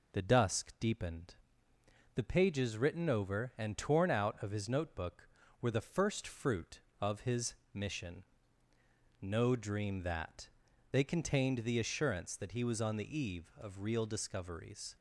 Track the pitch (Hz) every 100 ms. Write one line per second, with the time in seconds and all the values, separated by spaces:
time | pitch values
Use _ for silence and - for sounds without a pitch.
0 | _ 104 95 127 95 - - - 113 113
1 | 87 82 85 - _ _ _ _ - -
2 | _ - 113 170 190 139 123 107 143 165
3 | 170 113 95 101 123 - 107 101 - 151
4 | 180 117 104 - 104 104 101 131 156 -
5 | 90 - - - - _ 120 110 - -
6 | 208 - - - 143 95 - - _ _
7 | 101 101 127 120 117 - _ 101 101 -
8 | 90 90 - _ _ _ _ _ _ _
9 | _ _ 95 110 123 127 104 104 104 95
10 | 87 82 - - - _ _ _ _ 131
11 | 139 175 - 143 131 127 110 117 110 -
12 | 151 90 - - 92 110 120 110 110 107
13 | 101 151 120 90 80 - 110 95 104 113
14 | 110 107 - 98 90 82 101 98 - -